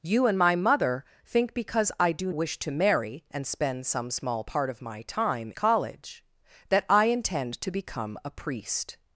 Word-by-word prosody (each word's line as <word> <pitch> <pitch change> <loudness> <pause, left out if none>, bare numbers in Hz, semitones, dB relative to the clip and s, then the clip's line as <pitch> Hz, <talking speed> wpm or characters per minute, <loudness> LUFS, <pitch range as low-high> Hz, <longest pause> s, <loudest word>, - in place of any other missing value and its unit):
You 220 +10 +3
and 210 -5 +3
my 175 -1 +6
mother 175 - +2 0.2
think 235 0 +1
because 225 -2 0
I 175 -1 +5
do 185 +3 -4
wish 160 +1 -2
to 155 - -3
marry 145 - +1
and 140 -2 -6
spend 130 -3 -2
some 120 -1 -1
small 120 -2 -2
part 135 +5 -2
of 120 - -10
my 115 -3 -10
time 120 - -2
college 225 +2 0 0.4
that 195 +1 +3
I 210 +2 +7
intend 175 - -1
to 190 - -3
become 115 - -6
a 145 - -7
priest. 140 - -5
160 Hz, 175 wpm, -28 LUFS, 125-205 Hz, 0.4 s, I